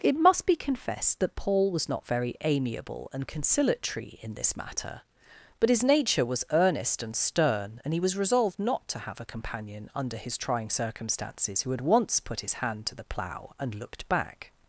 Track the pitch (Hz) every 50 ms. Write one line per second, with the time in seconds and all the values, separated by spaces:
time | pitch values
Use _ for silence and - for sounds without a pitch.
0 | - 285 277 311 320 359 370 - - - 339 330 - 285 262 - - - - -
1 | - - - _ 185 180 _ - - 196 196 196 196 196 180 160 - - 131 -
2 | _ - 123 120 123 123 - - - 156 147 139 131 120 113 120 - - 113 123
3 | 62 - - 135 135 - - 156 - - - - 294 240 156 - - - - 117
4 | 107 104 - - - 110 107 - - - - - 101 - - - - - - -
5 | _ _ _ _ _ - - - - - _ _ 226 220 247 220 240 262 285 302
6 | 262 - - - 127 120 127 120 - _ 151 165 180 190 165 104 - - - -
7 | 120 110 113 - - - _ 170 160 139 110 104 101 104 110 120 - 147 160 170
8 | 180 185 185 196 196 190 247 254 233 196 - - 202 226 262 - _ - - 110
9 | - 107 - - 120 - - 117 117 - - 113 107 104 104 104 - - - 139
10 | 135 123 113 110 - 123 - - - - 123 117 110 110 - - 120 110 113 -
11 | 117 110 - - 107 107 - - - - 98 - - 127 131 120 127 151 196 233
12 | - - - - - - 117 - - 95 - - - 117 110 107 107 - - -
13 | - _ - - 92 90 76 - - - - - 139 123 104 104 113 - - -
14 | - - 185 160 95 - - _ - - _ _ _